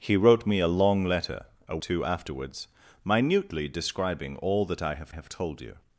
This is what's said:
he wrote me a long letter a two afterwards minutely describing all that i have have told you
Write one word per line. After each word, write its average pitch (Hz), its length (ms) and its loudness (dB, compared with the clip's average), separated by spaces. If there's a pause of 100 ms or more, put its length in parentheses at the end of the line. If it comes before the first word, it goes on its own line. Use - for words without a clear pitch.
he 101 140 2
wrote 113 300 6
me 104 120 2
a 87 80 4
long 95 380 4
letter 90 400 -2 (240)
a 82 100 -6
two 82 260 -2
afterwards 69 640 -6 (360)
minutely 113 640 0
describing 80 680 -6
all 98 300 0
that 85 160 -4
i 76 100 -2
have 76 180 -10
have 78 180 -14
told 76 360 -8
you 53 140 -14 (220)